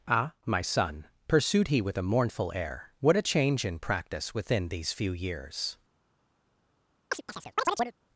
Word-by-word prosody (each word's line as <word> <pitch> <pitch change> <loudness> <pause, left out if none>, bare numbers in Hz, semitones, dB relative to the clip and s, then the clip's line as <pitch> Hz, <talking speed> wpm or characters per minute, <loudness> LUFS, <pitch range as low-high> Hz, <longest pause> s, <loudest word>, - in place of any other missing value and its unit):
Ah, - - +3
my - - +1
son! 75 0 0 0.2
pursued 205 +6 +5
he 145 -3 +4
with 100 -3 -3
a 95 - 0
mournful 115 +4 +1
air, - - -6
what 155 +4 +7
a 210 - +4
change 140 - +3
in 85 -4 -4
practice - - -3
within 90 - 0
these 85 -2 -3
few 95 -4 -1
years 90 -2 -5
100 Hz, 130 wpm, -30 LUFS, 90-140 Hz, 0.2 s, what